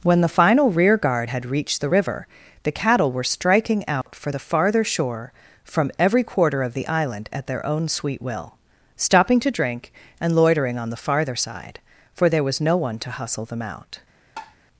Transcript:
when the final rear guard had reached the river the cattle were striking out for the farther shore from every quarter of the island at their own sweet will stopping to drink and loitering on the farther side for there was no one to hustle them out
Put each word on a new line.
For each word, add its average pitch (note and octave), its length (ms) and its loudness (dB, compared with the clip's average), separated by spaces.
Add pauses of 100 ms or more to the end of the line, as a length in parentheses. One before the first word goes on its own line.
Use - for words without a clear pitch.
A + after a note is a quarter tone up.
when F3 180 4
the E3+ 140 0
final A3+ 360 4
rear F3+ 260 4
guard B2 320 -2
had B2 180 -4
reached C#3 360 -4
the D3 80 -2
river D#3+ 420 0 (360)
the D3+ 80 0
cattle G3 400 2
were B2+ 120 -4
striking G#3 640 0
out C#3 260 -6
for - 160 -8
the C#3 120 -6
farther G3+ 440 0
shore B2 480 -4 (320)
from - 360 -2
every G#3 240 4
quarter C#3+ 400 0
of A#2+ 100 -6
the C3+ 140 -6
island B2+ 440 -4
at C3+ 140 -6
their - 200 -6
own D#3 240 -2
sweet - 320 -6
will A2 320 -8 (420)
stopping G3+ 440 4
to C4+ 120 -2
drink B2 400 -6 (280)
and E3 140 0
loitering D#3 440 4
on A#2 120 -6
the A#2 60 -6
farther C#3+ 400 -2
side - 420 -8 (360)
for F3 160 2
there D#3 140 2
was C3+ 180 -2
no E3 160 2
one A#2+ 220 -4
to B2+ 100 -10
hustle A#2 360 -8
them A#2 160 -6
out - 380 -12 (800)